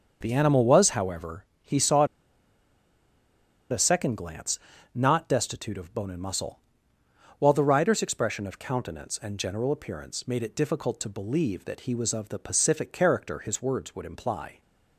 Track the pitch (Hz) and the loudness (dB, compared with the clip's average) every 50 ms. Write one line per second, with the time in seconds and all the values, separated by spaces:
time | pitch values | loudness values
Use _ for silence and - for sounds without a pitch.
0 | _ _ _ _ - 113 120 135 151 151 147 131 117 117 139 185 208 - - 120 | _ _ _ _ -6 -2 0 2 4 6 6 6 8 8 8 8 8 6 2 0
1 | 95 92 87 82 87 82 82 87 _ _ _ _ _ - 143 139 - - 151 143 | -4 -4 -6 -8 -10 -10 -12 -12 _ _ _ _ _ -2 0 0 2 4 4 4
2 | 147 143 _ _ _ _ _ _ _ _ _ _ _ _ _ _ _ _ _ _ | 4 4 _ _ _ _ _ _ _ _ _ _ _ _ _ _ _ _ _ _
3 | _ _ _ _ _ _ _ _ _ _ _ _ _ _ 123 - - - 180 175 | _ _ _ _ _ _ _ _ _ _ _ _ _ _ -2 0 2 2 2 2
4 | - 143 110 - 87 82 80 87 - - - - - - - - - _ _ 123 | 0 -4 -4 -4 -8 -10 -12 -10 -6 -8 -8 -8 -8 -20 -20 -20 -20 _ _ 2
5 | 127 135 156 165 - _ 139 117 - - - - - 113 98 92 87 82 - 113 | 4 4 4 2 2 _ 0 0 0 -2 -6 -10 -8 -8 -8 -8 -10 -8 -8 -8
6 | 101 95 92 87 92 95 92 - 95 - - _ _ _ _ _ _ _ _ _ | -6 -6 -8 -8 -8 -6 -6 -6 -6 -8 -10 _ _ _ _ _ _ _ _ _
7 | _ _ _ _ - - - _ 143 143 139 156 143 143 139 139 170 220 220 - | _ _ _ _ -20 -20 -4 _ 4 6 6 6 4 4 4 4 4 2 2 0
8 | - - - - 120 107 - - 101 95 - _ - - 131 127 113 - 82 76 | 0 -4 -2 -2 -2 -2 -2 -4 -8 -8 -8 _ -6 -4 -2 -2 -2 -4 -10 -12
9 | - - - - - 104 101 98 - 95 95 107 120 135 147 151 - - 92 76 | -10 -10 -10 -8 -8 -8 -6 -4 -6 -4 -4 -2 -2 -2 -2 -4 -6 -10 -10 -10
10 | 71 64 - - - - 123 123 117 107 _ - 151 - 165 147 - 127 110 _ | -10 -10 -12 -10 -6 -4 -2 -2 -2 -4 _ -2 0 0 -2 -2 -2 -4 -4 _
11 | - 110 98 107 98 104 131 170 165 113 92 82 - - - - - 127 120 117 | -8 -8 -8 -8 -6 -2 0 0 0 0 -2 -6 -8 -10 -10 -8 -4 -4 -4 -2
12 | 117 104 - 110 107 - - 101 _ - 101 - - - 156 - - - - - | -2 -4 -4 -4 -6 -8 -10 -10 _ -2 0 2 2 2 2 0 -2 -10 -2 2
13 | 180 175 135 107 - - 78 71 - - - - - 131 131 104 80 - _ 90 | 4 4 4 2 -2 -8 -10 -8 -6 -6 -8 -4 -4 -4 -4 -4 -6 -8 _ -12
14 | 82 82 82 - - 123 107 80 71 - - _ _ _ _ _ _ _ _ | -12 -12 -14 -8 -6 -6 -6 -6 -8 -14 -16 _ _ _ _ _ _ _ _